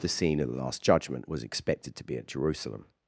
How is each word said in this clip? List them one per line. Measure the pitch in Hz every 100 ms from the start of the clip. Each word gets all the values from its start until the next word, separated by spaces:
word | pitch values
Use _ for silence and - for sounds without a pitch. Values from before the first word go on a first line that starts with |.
The | 87
scene | - 87 76
of | 65
the | 62
last | 64 -
judgment | - 82 - 64 50
was | 78
expected | 57 - - - - -
to |
be | - 60
at | 53
Jerusalem. | 67 73 76 65 50 - _